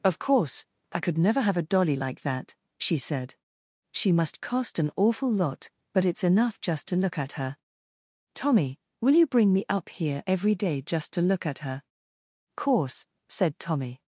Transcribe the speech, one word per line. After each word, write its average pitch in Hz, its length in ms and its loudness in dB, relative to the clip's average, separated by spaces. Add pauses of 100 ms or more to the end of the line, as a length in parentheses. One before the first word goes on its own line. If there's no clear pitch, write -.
"Of 190 160 2
course 226 460 0 (260)
I 180 80 -4
could 160 180 -2
never 208 240 2
have 202 180 2
a 170 40 0
dolly 170 340 2
like 135 280 -6
that," 131 320 -6 (240)
she - 200 0
said. 131 360 -4 (580)
"She - 200 0
must 170 280 2
cost - 380 -4
an 151 180 0
awful 226 360 2
lot. 180 380 -2 (220)
But 185 120 2
it's 180 180 0
enough 208 380 2
just - 280 -4
to 180 80 -2
look 185 220 -2
at 135 140 -6
her. 135 240 -6 (800)
Tommy, 175 440 0 (220)
will 269 140 4
you 330 120 6
bring 220 260 4
me 190 160 2
up 202 200 -2
here 143 380 -4
every 190 280 0
day 165 280 -2
just 156 320 -4
to 170 80 0
look 180 240 0
at 143 140 -4
her?" 135 220 -6 (760)
"'Course," 180 500 0 (220)
said 165 300 -2
Tommy. 135 440 -4 (180)